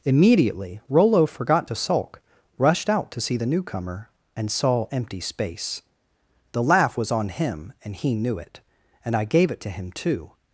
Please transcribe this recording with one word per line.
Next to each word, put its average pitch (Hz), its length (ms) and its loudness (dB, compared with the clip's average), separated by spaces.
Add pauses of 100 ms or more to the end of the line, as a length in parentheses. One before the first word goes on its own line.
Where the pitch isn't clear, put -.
Immediately 135 840 4
Rollo 175 360 6
forgot 151 440 0
to 127 80 -6
sulk, - 460 -2 (360)
rushed 151 320 2
out 208 220 -2
to 120 100 -8
see 123 160 -4
the 113 100 -4
newcomer, 104 640 -4 (260)
and 110 160 -4
saw 123 400 0
empty 110 280 -6
space. - 640 -8 (720)
The 120 120 -2
laugh 135 360 4
was 113 140 -4
on 110 180 0
him, 98 440 -6 (100)
and 104 120 -10
he 127 200 -2
knew 110 240 -2
it, - 220 -16 (440)
and 117 100 -2
I 107 100 0
gave 160 260 2
it 98 100 -8
to 113 80 -8
him, 90 240 -8
too. 90 380 -6 (240)